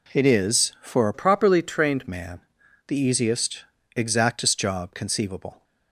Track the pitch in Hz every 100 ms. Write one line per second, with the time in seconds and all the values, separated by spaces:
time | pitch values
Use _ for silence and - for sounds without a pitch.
0 | _ 139 135 113 95 120 - - - 127
1 | 107 - 185 196 208 180 160 - 151 135
2 | - 90 87 87 _ _ _ _ - 139
3 | 131 123 113 117 - - - _ _ -
4 | 113 117 117 - - - 101 92 90 -
5 | 101 - 101 95 - - _ _ _